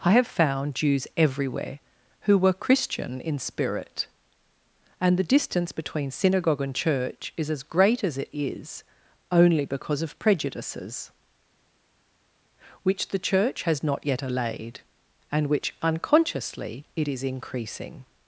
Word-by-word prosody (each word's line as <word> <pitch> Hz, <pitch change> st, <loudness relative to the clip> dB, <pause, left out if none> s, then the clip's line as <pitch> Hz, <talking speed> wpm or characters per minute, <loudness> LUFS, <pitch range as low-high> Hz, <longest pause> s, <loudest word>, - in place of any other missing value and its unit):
I 175 Hz, -, +6 dB
have 245 Hz, +1 st, +6 dB
found 140 Hz, -3 st, +1 dB
Jews 140 Hz, 0 st, +1 dB
everywhere 140 Hz, -3 st, 0 dB, 0.4 s
who 205 Hz, -1 st, +6 dB
were 190 Hz, 0 st, +5 dB
Christian 190 Hz, -, +1 dB
in 155 Hz, -3 st, -3 dB
spirit; 130 Hz, -, -3 dB, 0.9 s
and 180 Hz, 0 st, +4 dB
the 185 Hz, -1 st, -1 dB
distance 180 Hz, -11 st, +3 dB
between 150 Hz, -2 st, -4 dB
synagogue 175 Hz, -1 st, +2 dB
and 135 Hz, -1 st, -3 dB
church 130 Hz, -2 st, -1 dB
is 155 Hz, -2 st, -2 dB
as 150 Hz, -4 st, -3 dB
great 195 Hz, -, +3 dB
as 165 Hz, -9 st, -1 dB
it 135 Hz, -, -4 dB
is, 145 Hz, -2 st, -5 dB, 0.5 s
only 175 Hz, -3 st, +6 dB
because 140 Hz, +2 st, -3 dB
of 165 Hz, -2 st, -5 dB
prejudices, 205 Hz, -8 st, -1 dB, 1.7 s
which 190 Hz, 0 st, +1 dB
the 195 Hz, -, 0 dB
church 195 Hz, +6 st, +1 dB
has 160 Hz, -4 st, 0 dB
not 145 Hz, -1 st, -1 dB
yet 135 Hz, -1 st, 0 dB
allayed 120 Hz, -3 st, -4 dB, 0.5 s
and 150 Hz, 0 st, +1 dB
which 145 Hz, -1 st, 0 dB
unconsciously 165 Hz, -, +1 dB
it 150 Hz, -3 st, 0 dB
is 130 Hz, -2 st, -4 dB
increasing. 130 Hz, -3 st, -6 dB
150 Hz, 130 wpm, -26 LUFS, 135-180 Hz, 1.7 s, I